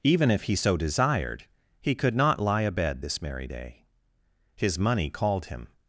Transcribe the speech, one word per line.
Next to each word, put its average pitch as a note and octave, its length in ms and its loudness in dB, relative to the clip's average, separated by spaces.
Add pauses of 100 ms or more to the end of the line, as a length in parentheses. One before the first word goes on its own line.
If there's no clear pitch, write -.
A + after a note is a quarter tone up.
Even D3+ 280 6
if G2+ 120 2
he G#2 120 0
so F#2+ 240 2
desired, D#2 680 -2 (360)
he C#3+ 140 0
could B2 200 0
not C#3+ 240 2
lie G#2 240 2
abed E2+ 380 -2
this C#2+ 220 -6
merry C2 260 -8
day. B1 400 -12 (720)
His F#2 220 -2
money G2 320 0
called G2 360 -2
him. A#1+ 220 -12 (200)